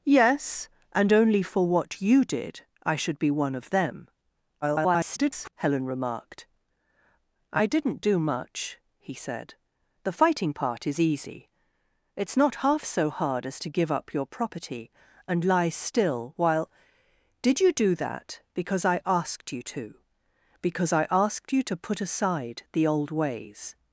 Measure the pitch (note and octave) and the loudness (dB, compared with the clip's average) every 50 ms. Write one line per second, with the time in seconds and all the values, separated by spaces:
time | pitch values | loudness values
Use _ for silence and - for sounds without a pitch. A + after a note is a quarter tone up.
0 | _ C#4+ C#4 C4+ A3+ A#3 C#4 C#4+ - - - - - - _ _ _ _ - G#3 | _ 6 6 6 6 6 4 2 -2 -6 -6 -6 -8 -12 _ _ _ _ 0 2
1 | G3+ G3 G#3+ G#3+ A3+ A3+ G#3+ G3+ F3+ - - G3 F3+ F3 F3 E3+ D#3 - - - | 4 6 6 6 6 6 4 2 0 0 0 0 2 4 2 2 0 -2 -8 -4
2 | F#3+ G3+ B3+ C#4 B3 - - A#2+ A2+ - - - - _ _ _ _ D#3+ D#3 C#3+ | 4 6 6 6 6 4 -2 -6 -6 -8 -12 -16 -20 _ _ _ _ -2 -2 0
3 | - - D3+ - D#3 D3 C#3+ D3+ C#3+ C3+ C3 B2+ - - - F#3+ F3+ C3 - - | -2 -4 -2 0 0 0 2 2 0 -2 -2 -6 -6 0 0 0 0 0 -4 -10
4 | - _ _ _ _ _ _ _ _ _ _ _ D3 D3 D3+ D#3 D#3 F3+ F3 F3 | -18 _ _ _ _ _ _ _ _ _ _ _ -2 0 0 2 2 2 2 2
5 | E3 - - - C#4+ D4 - - - - _ - - D3+ C#3+ C3+ C3 C3 C3 B2+ | 0 -2 -2 0 -2 -2 -2 -4 -12 -14 _ -2 0 0 0 0 -2 -4 -4 -4
6 | B2+ B2 A#2+ A2 - _ - - - _ _ _ _ _ _ _ _ _ _ _ | -4 -4 -4 -6 -10 _ -20 -20 -20 _ _ _ _ _ _ _ _ _ _ _
7 | _ _ _ _ _ _ _ _ _ _ - D#3 G#3+ G#3+ D4 D#4 - B3+ D3+ C3+ | _ _ _ _ _ _ _ _ _ _ -2 0 0 2 0 0 0 -2 -4 -2
8 | - G#3 G3+ F3 D#3 D#3 B2+ B2 - _ _ - - - - _ _ _ _ _ | 0 0 2 2 0 0 -2 -4 -6 _ _ -12 -12 -12 -12 _ _ _ _ _
9 | _ - C3 - - - A#2+ A2+ B2 - - _ _ _ _ _ _ _ _ _ | _ -14 -12 -10 -8 -8 -8 -8 -10 -14 -20 _ _ _ _ _ _ _ _ _
10 | _ F#3+ F3 - D#4 E4+ D4+ - F#3+ D3+ C#3+ - D3 B2+ A#2 - - D3+ C#3+ D#3+ | _ -6 2 4 4 4 4 0 -2 -2 -2 -2 -4 -4 -4 -4 -4 -4 0 2
11 | E3+ D#3+ D3+ C#3 - - B2+ - - _ _ _ _ _ _ _ _ _ _ _ | 2 2 2 -2 -6 -10 -12 -16 -20 _ _ _ _ _ _ _ _ _ _ _
12 | _ _ _ - - - - C4 C#4+ C#4 - - - C#4 D4 D4+ - - - G3 | _ _ _ -6 -6 -2 2 2 2 2 0 0 0 0 0 0 -2 -4 -2 0
13 | D#3 D3+ D3 - F3 C#3 C3 B2 A2 C3 - - - E3+ D3 F3+ E3+ D3+ D3+ B2+ | 0 0 -2 -2 -4 -2 -2 -4 -6 -6 -8 -8 -10 -4 -2 -2 0 0 0 -4
14 | - - - - C#3 _ - - A#3 - - E3 - - C#3 A#2 A2+ - _ _ | -4 -4 -4 -4 -4 _ -4 -6 -6 -6 -6 -12 -10 -10 -10 -12 -12 -16 _ _
15 | _ _ _ - _ - F3+ E3+ E3 F#3 G3 F3+ F3 E3 - - - - - A#3+ | _ _ _ -20 _ -4 -2 0 2 2 2 2 2 0 -2 -2 -4 0 0 2
16 | G#3 E3+ C3 A#2 A#2 C3 - - E3+ E3 D#3+ D#3+ - _ _ _ _ _ _ _ | 2 2 0 -2 -6 -10 -4 0 2 2 2 2 -2 _ _ _ _ _ _ _
17 | _ _ _ _ _ _ _ _ - A#3+ C4+ - F#4+ F#4 - - A3+ F#3+ F3 - | _ _ _ _ _ _ _ _ 0 0 2 4 4 2 4 4 2 2 2 0
18 | C3+ B2 A#2+ B2+ - - - - _ _ _ - F3 - G3+ F3+ E3 F#3+ F3 E3+ | -2 -6 -6 -8 -12 -16 -20 -20 _ _ _ -8 -4 -2 -4 0 2 2 0 0
19 | _ F#3 F#3 F3 E3 - - - - - D3 B2 - - - D3 A#2 G#2+ - _ | _ 0 0 0 0 -2 -8 -8 -8 -10 -10 -10 -10 -8 -10 -10 -10 -10 -14 _
20 | _ _ _ _ _ _ _ _ _ _ _ _ - F3+ - - F#3 D#3+ E3+ D#3 | _ _ _ _ _ _ _ _ _ _ _ _ -4 -4 -2 0 0 2 2 0
21 | D#3 - E3+ F#3 G3+ G#3+ - - _ - C#4 C4+ B3 - F#3+ - - - G#3 - | 2 2 2 2 2 2 -2 -6 _ 0 0 0 0 -2 -6 -8 -4 -6 -4 -4
22 | G3 F3 - - G#3+ F#3+ F3+ D3+ B2+ A#2 A#2 - - _ - E3 D#3 D#3 D3+ D3+ | -4 -4 -2 -2 0 -2 -2 -2 -4 -8 -10 -14 -18 _ 0 0 2 2 2 0
23 | D3 D3 D#3 D#3 D#3 C#3+ B2 A2 G#2+ G#2 G#2 - - - - _ _ _ | -2 -2 -2 -2 -2 -2 -4 -8 -12 -14 -14 -12 -12 -12 -14 _ _ _